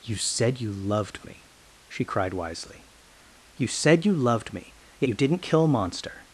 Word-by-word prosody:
"You 115 Hz, -2 st, -6 dB
said 120 Hz, +5 st, 0 dB
you 110 Hz, -3 st, -5 dB
loved 100 Hz, 0 st, -4 dB
me," -, -, -20 dB, 0.4 s
she -, -, -5 dB
cried 95 Hz, -1 st, -2 dB
wisely. 85 Hz, -3 st, -9 dB, 0.7 s
"You -, -, -2 dB
said 165 Hz, +3 st, +4 dB
you 210 Hz, -, +5 dB
loved 120 Hz, -, 0 dB
me, -, -, -12 dB, 0.3 s
yet 140 Hz, -3 st, +2 dB
you 125 Hz, -, +1 dB
didn't 135 Hz, -, +1 dB
kill 160 Hz, -2 st, +3 dB
monster!" 110 Hz, -, -2 dB
115 Hz, 170 wpm, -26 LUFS, 100-140 Hz, 0.7 s, you